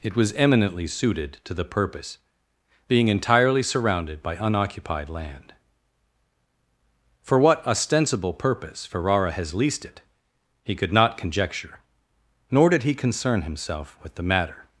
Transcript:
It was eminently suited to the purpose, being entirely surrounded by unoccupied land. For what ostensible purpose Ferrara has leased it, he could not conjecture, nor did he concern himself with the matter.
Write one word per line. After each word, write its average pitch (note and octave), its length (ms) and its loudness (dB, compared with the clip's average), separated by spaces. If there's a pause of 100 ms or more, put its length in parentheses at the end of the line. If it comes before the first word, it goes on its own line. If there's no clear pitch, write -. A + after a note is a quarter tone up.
It G#2 140 -6
was G#2+ 180 2
eminently G#2 540 2
suited D#2+ 560 -4
to - 100 -12
the E2+ 120 -4
purpose, - 520 -6 (720)
being A#2+ 200 4
entirely A#2+ 540 4
surrounded F2+ 640 -2
by E2+ 120 -6
unoccupied G2 760 -4
land. D#2 440 -12 (1700)
For C3 180 2
what D3 280 6
ostensible A#2 680 0
purpose - 520 -6
Ferrara F#2 460 0
has D#2+ 220 -8
leased C3 320 -4
it, - 160 -20 (640)
he G#2 120 -4
could F2 160 -2
not A2 260 4
conjecture, - 600 -6 (720)
nor D3+ 200 6
did E3 140 2
he C#3+ 100 0
concern A#2+ 500 -2
himself D2+ 580 -10
with - 140 -16
the F2 80 -8
matter. F2+ 440 0 (140)